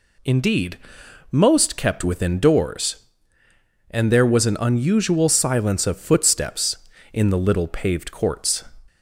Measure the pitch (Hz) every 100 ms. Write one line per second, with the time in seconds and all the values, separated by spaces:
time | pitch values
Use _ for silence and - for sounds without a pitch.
0 | _ _ - 131 165 196 87 - - -
1 | - - - 131 220 311 - - 104 -
2 | 87 87 87 90 143 147 73 - - -
3 | _ _ _ _ _ _ _ _ _ 113
4 | 113 120 123 120 113 104 120 120 139 214
5 | 190 165 160 - 131 127 107 95 - 85
6 | - 113 - - 71 - - - - -
7 | - 110 104 92 92 92 82 - 98 85
8 | - - 101 - - - - - - _